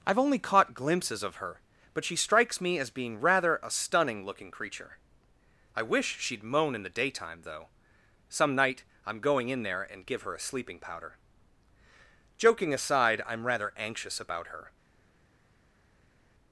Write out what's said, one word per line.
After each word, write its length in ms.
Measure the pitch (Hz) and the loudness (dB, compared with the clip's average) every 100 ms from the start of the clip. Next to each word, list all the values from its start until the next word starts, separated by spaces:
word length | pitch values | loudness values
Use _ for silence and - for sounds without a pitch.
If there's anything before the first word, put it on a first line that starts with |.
I've 140 | - 202 | 2 4
only 200 | 285 269 | 4 2
caught 340 | - 196 - | 6 6 4
glimpses 480 | 120 135 175 - 107 | 0 0 2 0 -4
of 120 | 101 | -4
her, 260 | - 92 85 _ _ _ | -4 -10 -10 _ _ _
but 100 | - | -6
she 120 | - | -4
strikes 460 | 170 - 214 233 - | -2 4 4 4 0
me 180 | 175 175 | -2 -2
as 100 | 127 | -4
being 320 | 135 123 107 | -4 -6 2
rather 380 | 156 185 170 156 | 4 6 4 0
a 100 | 117 | -2
stunning 560 | - - 175 147 107 | -4 2 2 2 0
looking 260 | 95 - 95 | -6 -8 -14
creature. 480 | - 104 - 87 - _ _ _ _ _ _ _ | -12 -10 -10 -14 -20 _ _ _ _ _ _ _
I 80 | - | -4
wish 340 | 113 254 254 - | 2 2 2 -4
she'd 260 | - 117 | -6 -6
moan 320 | 107 143 156 | 0 2 2
in 80 | 117 | -2
the 60 | 92 | -6
daytime, 520 | 113 135 - 85 82 | -2 -2 -2 -10 -10
though. 260 | 82 78 80 _ _ _ _ _ _ | -12 -12 -14 _ _ _ _ _ _
Some 280 | - 151 | 0 2
night 280 | 131 135 131 - _ | 4 2 0 -14 _
I'm 140 | - 110 | -10 -2
going 300 | 143 139 120 | 2 2 0
in 140 | 131 | -2
there 200 | 104 92 | -2 -4
and 220 | 98 101 | -6 -12
give 180 | 90 123 | -8 -6
her 100 | 101 | -6
a 60 | 85 | -8
sleeping 400 | - 131 - 87 | -6 -6 -8 -12
powder. 380 | - 85 80 - _ _ _ _ _ _ - - - _ _ - | -12 -10 -12 -16 _ _ _ _ _ _ -20 -20 -20 _ _ 4
Joking 360 | 226 220 170 | 4 4 0
aside, 480 | 131 - 143 117 107 | -2 0 4 4 2
I'm 220 | 107 113 120 | -2 -4 -2
rather 260 | 120 104 | -2 -4
anxious 440 | - 110 113 98 - | -6 -8 -8 -8 -10
about 280 | 110 85 85 | -6 -8 -8
her. 240 | 80 - _ _ _ _ _ _ _ _ _ _ _ _ _ _ _ _ _ _ | -14 -16 _ _ _ _ _ _ _ _ _ _ _ _ _ _ _ _ _ _